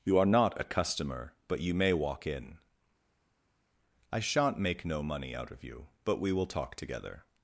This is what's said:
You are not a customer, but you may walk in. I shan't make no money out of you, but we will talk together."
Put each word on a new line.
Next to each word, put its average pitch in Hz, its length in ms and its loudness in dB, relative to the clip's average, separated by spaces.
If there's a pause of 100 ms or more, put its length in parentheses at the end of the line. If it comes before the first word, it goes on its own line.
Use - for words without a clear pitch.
You 95 140 4
are 95 80 8
not 107 340 4
a - 40 -4
customer, 71 680 -4 (140)
but - 120 -2
you 87 140 0
may 95 200 4
walk 71 320 -2
in. 73 320 -6 (1500)
I 113 80 -2
shan't 143 380 0
make 90 280 -2
no 76 180 -2
money 67 320 -6
out 60 160 -8
of - 120 -16
you, 62 240 -14 (180)
but 104 140 0
we 95 120 0
will 92 140 2
talk - 300 -6
together." 53 500 -10 (180)